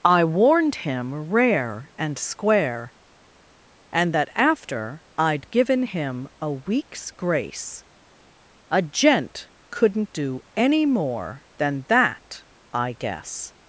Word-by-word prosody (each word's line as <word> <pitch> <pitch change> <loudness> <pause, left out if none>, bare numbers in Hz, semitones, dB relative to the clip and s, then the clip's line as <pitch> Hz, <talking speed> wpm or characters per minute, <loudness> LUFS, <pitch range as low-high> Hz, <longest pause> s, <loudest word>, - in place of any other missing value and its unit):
I 175 -1 +7
warned 270 - +4
him 130 -3 -5
rare 150 - +1
and 155 -3 -4
square. 130 - 0 1.0
And 170 0 +2
that 150 -4 +1
after 160 - 0
I'd 155 -3 0
given 255 +1 +3
him 140 - -5
a 155 -2 -4
week's 200 - -5
grace. - - -4 0.9
A 185 - +3
gent 225 - +2 0.2
couldn't 215 -2 +1
do 135 -5 -5
any 295 +7 +4
more 145 - -2
than 140 -2 -2
that, - - +2 0.3
I 120 +1 -2
guess!" - - -7
160 Hz, 110 wpm, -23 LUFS, 135-225 Hz, 1.0 s, I